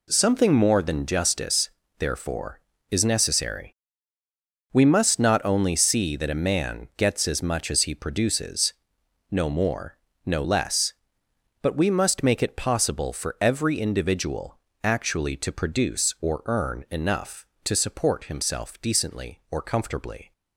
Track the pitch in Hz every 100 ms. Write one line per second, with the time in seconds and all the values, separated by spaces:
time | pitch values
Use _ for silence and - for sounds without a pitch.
0 | - - 214 247 226 135 104 104 82 76
1 | 69 90 - - - - - _ _ _
2 | 71 64 69 62 - - _ _ _ 95
3 | 107 113 - - 60 52 - _ _ _
4 | _ _ _ _ _ _ _ 127 139 180
5 | 226 - 117 110 101 98 92 82 - 120
6 | 87 71 76 76 90 98 64 57 - -
7 | 101 - - 76 87 82 - 78 - 73
8 | - 73 110 - - 87 - _ _ _
9 | _ _ _ 95 80 76 95 53 - _
10 | _ _ - 80 71 95 - - - _
11 | _ _ _ _ _ _ 135 123 190 185
12 | 190 - 131 120 - - 131 120 - 71
13 | 67 - - - 110 135 156 151 107 101
14 | 85 95 76 58 50 _ _ _ 104 113
15 | - 82 71 67 - - 85 104 101 57
16 | - - 82 78 - 113 67 60 - 85
17 | 82 98 - - _ _ - 104 - -
18 | 156 95 - 71 - 64 - - 117 110
19 | 82 62 64 - _ 78 - 113 - 69
20 | - 55 - _ _